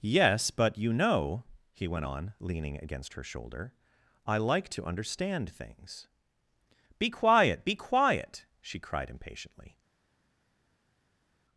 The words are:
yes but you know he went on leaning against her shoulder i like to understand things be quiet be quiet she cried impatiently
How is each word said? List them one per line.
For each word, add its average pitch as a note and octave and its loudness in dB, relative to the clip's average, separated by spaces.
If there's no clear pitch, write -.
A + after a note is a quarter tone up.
yes A2+ 4
but A2 2
you A2+ 2
know A#2+ 2
he - -4
went E2 -2
on C#2+ -6
leaning D#2+ -4
against D2 -8
her C2+ -10
shoulder B1 -10
i G#2+ 0
like C3 0
to - -8
understand A2 -4
things - -16
be A#3 0
quiet A3 4
be G#3 0
quiet B3+ 2
she - -10
cried C2+ -4
impatiently - -16